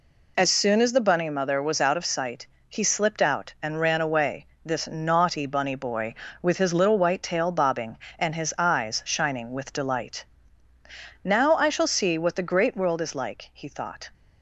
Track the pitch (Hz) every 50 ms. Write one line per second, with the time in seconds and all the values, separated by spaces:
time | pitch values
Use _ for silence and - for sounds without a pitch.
0 | _ _ _ _ _ _ _ - 185 180 - - - 202 208 220 240 247 233 262
1 | 220 196 175 170 165 156 147 139 139 135 139 139 143 151 156 - 147 135 147 170
2 | 175 - - 147 131 123 120 - - - _ _ _ _ - - 208 - - -
3 | 202 214 208 - 190 151 135 110 - - - _ - 151 156 160 160 160 160 160
4 | 160 156 156 156 147 131 101 - - - _ _ _ 156 165 151 - - 156 160
5 | 160 160 165 - 175 170 - 156 143 135 139 139 139 139 135 135 139 123 117 110
6 | 110 113 120 - - - - - - 175 170 - 190 180 170 170 185 208 220 202
7 | 175 170 185 185 - - 175 165 165 180 175 160 147 135 127 127 113 113 131 -
8 | - - - - 175 160 156 165 - - - - 175 175 165 135 117 110 - -
9 | - - - - 160 147 135 123 117 117 127 139 143 - - 151 139 131 131 123
10 | 104 - - - - _ - _ _ - - _ _ _ _ _ _ - - -
11 | - - - _ - 185 196 226 269 302 320 - 294 311 - - 330 - - -
12 | 214 180 165 160 165 175 - - 185 160 180 185 214 262 - 196 185 175 170 165
13 | 165 147 - 143 127 107 101 - - - _ - - 147 - - 120 107 - -
14 | - - - _ _ _ _ _